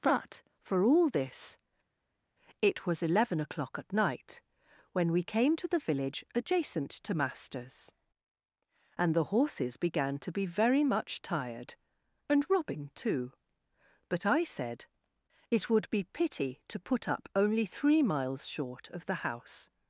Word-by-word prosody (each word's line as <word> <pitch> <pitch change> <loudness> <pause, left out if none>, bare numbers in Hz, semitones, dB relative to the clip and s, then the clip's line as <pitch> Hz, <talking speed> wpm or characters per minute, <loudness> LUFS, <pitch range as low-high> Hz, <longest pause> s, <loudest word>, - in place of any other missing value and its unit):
But, - - +1 0.2
for 185 -1 +1
all 315 +8 +7
this, 135 - -4 1.0
it 395 - +3
was 170 -1 -1
eleven 175 -1 +3
o'clock 150 -3 -6
at - - -12
night, 215 +1 -1 0.5
when 175 -3 +2
we 175 +1 +3
came 245 - +2
to 350 - -4
the 345 -1 +1
village 135 - -2
adjacent 240 - 0
to 205 - -2
master's; 130 -3 -4 1.1
and 175 -2 +3
the 165 +5 +1
horses 230 - +1
began 140 -5 -1
to 180 - -5
be 195 +3 -1
very 225 +10 +4
much 280 -2 +1
tired, 125 -7 -5 0.5
and 290 +2 +4
Robin 305 - 0
too: 125 -1 -2 0.7
but 180 +1 -2
I 310 +10 +4
said, 120 - -5 0.7
It 230 -1 +2
would 220 -1 +3
be 205 -5 0
pity 150 - -2
to - - -3
put 245 +6 -1
up - - -2
only 210 +3 +4
three 295 - +4
miles 135 - 0
short 125 -4 -4
of 175 +1 -11
the 190 -5 -2
house. 120 0 -4
180 Hz, 145 wpm, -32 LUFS, -, 1.1 s, all